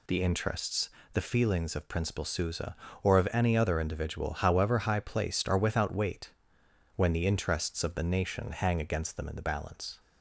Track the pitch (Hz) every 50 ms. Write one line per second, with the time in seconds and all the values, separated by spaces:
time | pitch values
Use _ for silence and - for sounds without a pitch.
0 | _ - 92 90 90 90 87 - - - - - - - - - - - - -
1 | - _ - 101 - - - 120 120 110 95 87 82 80 - 78 - _ - 87
2 | 80 - - - 76 - - - 87 85 82 - - 71 - - - - - -
3 | - 101 95 95 90 101 - 117 120 117 113 113 113 95 85 80 78 78 82 78
4 | 78 76 - 80 78 76 - - - 92 87 90 98 104 123 110 - 113 107 104
5 | - - - 107 98 92 - - - - 95 95 104 113 - 113 104 - 92 101
6 | 107 92 - - - - _ _ _ _ _ _ _ _ _ _ _ _ _ -
7 | 95 85 80 82 85 95 104 92 - - 85 82 - - - - - 82 - -
8 | 82 85 90 95 92 - - - 73 71 80 - 101 92 87 82 76 76 78 80
9 | 82 - - - 71 73 71 73 - 78 76 73 76 78 - - - - - -
10 | _ _ _ _